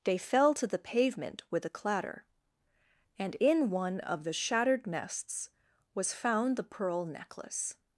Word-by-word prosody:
They 185 -1 +2
fell 270 +9 +5
to 245 - 0
the 185 -4 -2
pavement 245 0 0
with 170 -1 -1
a - - -4
clatter 205 +3 -3 0.9
and 195 -2 -4
in 295 -2 +5
one 185 0 -2
of 170 -5 -4
the 165 0 -3
shattered 235 +6 +2
nests 165 -4 -4 0.4
was 190 -1 0
found 240 +2 +1
the - - -3
pearl 175 -4 -3
necklace. 155 - -6
200 Hz, 150 wpm, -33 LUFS, 180-250 Hz, 0.9 s, fell